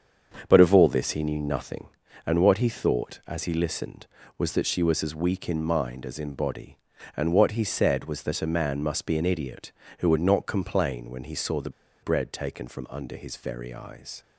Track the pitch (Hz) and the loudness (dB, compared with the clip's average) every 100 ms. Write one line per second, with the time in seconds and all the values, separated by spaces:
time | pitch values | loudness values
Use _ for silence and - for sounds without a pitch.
0 | _ _ _ - - 92 87 98 80 64 | _ _ _ -20 6 8 10 10 8 4
1 | - 78 76 76 73 71 - - - _ | -2 -2 -2 -2 -2 -4 -6 -12 -12 _
2 | _ - - 85 95 95 120 - 82 62 | _ -10 0 4 6 4 0 0 0 0
3 | 57 - - 80 - 82 85 - 52 - | -4 -12 -10 -8 -4 -2 -2 -4 -8 -10
4 | - - - - 82 - - - 85 78 | -20 -20 -20 -6 -2 0 -2 0 2 2
5 | 78 78 90 95 - 80 80 82 62 64 | -2 -2 -2 -2 -2 -2 0 0 -2 -6
6 | 64 65 76 67 71 58 57 - _ _ | -10 -8 -8 -4 -4 -4 -14 -20 _ _
7 | - - 82 87 107 107 107 - 92 67 | -12 -4 2 4 4 2 -4 0 2 0
8 | 78 76 - 78 80 82 76 71 76 73 | -4 -6 -4 -4 -2 0 -2 -2 -4 -4
9 | - 78 87 82 67 58 - _ - - | -2 -2 0 -2 -6 -10 -18 _ -20 -2
10 | 85 78 92 98 - 101 90 98 78 62 | 2 4 4 2 0 -4 -2 -2 -2 -4
11 | 58 64 69 76 - 78 69 - _ _ | -10 -12 -8 -8 -4 -4 -4 -12 _ _
12 | - 78 64 - 69 - 60 - 64 71 | -2 0 -2 -8 -8 -8 -12 -10 -10 -10
13 | 69 - 69 - - 60 60 58 52 57 | -10 -10 -12 -10 -8 -8 -10 -12 -14 -16
14 | - - _ | -16 -18 _